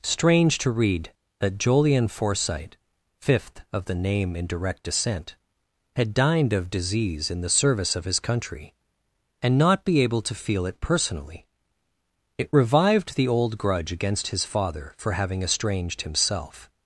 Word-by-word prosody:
Strange 170 -2 +4
to 130 - 0
read 100 -8 -1 0.3
that 100 0 -2
Jolyon 130 +1 +4
Forsyte 100 -1 -3 0.4
(fifth - - -1
of 100 -4 -5
the 95 - -4
name 95 0 -2
in 85 +1 -6
direct 90 +1 -5
descent) - - -2 0.6
had 110 -4 -1
dined 140 -2 +3
of 90 -3 -2
disease 90 -4 -2
in 85 0 -6
the 90 - -3
service 115 -11 +4
of 90 - -7
his 90 -2 +1
country, 115 -1 -6 0.7
and 125 +2 +3
not 190 +5 +4
be 165 -7 +4
able 115 -3 0
to 125 - -3
feel 100 -3 -3
it 95 - -8
personally. 85 - -2 0.9
It - - -3
revived 155 - +4
the 135 -2 +2
old 120 -2 0
grudge 90 -5 -2
against 100 +3 -2
his 95 -2 -1
father 90 -8 -5
for - - -4
having 95 0 -3
estranged 90 -2 -1
himself. 75 0 -1
100 Hz, 155 wpm, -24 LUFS, 90-130 Hz, 0.9 s, Strange